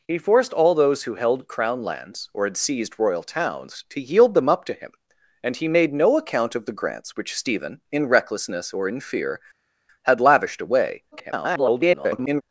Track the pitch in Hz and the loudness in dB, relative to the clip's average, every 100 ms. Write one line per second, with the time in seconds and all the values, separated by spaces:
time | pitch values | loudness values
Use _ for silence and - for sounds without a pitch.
0 | - 170 196 233 247 - 165 160 143 139 | -6 -6 2 2 2 2 4 4 2 2
1 | - 107 117 131 - - 113 127 104 67 | -4 -2 0 0 -4 -4 -4 -2 -6 -8
2 | 69 - - 104 101 95 - 131 107 - | -12 -16 -12 -4 -4 -2 -4 -2 -6 -2
3 | 107 87 - 156 160 69 67 - - 147 | 0 0 -6 -4 -4 -6 -14 -18 -12 -12
4 | 127 185 240 185 135 180 - - - _ | 0 4 6 6 2 0 -2 -10 -12 _
5 | _ _ _ _ 123 123 160 170 160 143 | _ _ _ _ -8 -4 2 2 2 2
6 | 180 302 311 127 117 120 107 104 80 55 | 4 2 0 -2 -2 -4 -8 -6 -6 -6
7 | - - - - - 101 73 117 _ 147 | -12 -10 -8 -6 -4 -4 -6 -14 _ -4
8 | 139 120 - 104 - 90 - 98 95 127 | 4 4 2 -8 -6 -8 -6 -4 -4 -6
9 | - 104 67 - _ _ _ _ _ _ | -6 -6 -4 -8 _ _ _ _ _ _
10 | - 123 131 139 - - 85 127 82 - | 2 4 6 6 2 -8 -2 0 0 -4
11 | _ - - - 131 175 175 123 170 180 | _ -20 -8 -6 -4 0 2 2 2 2
12 | - 107 127 143 _ | 0 -2 -2 -4 _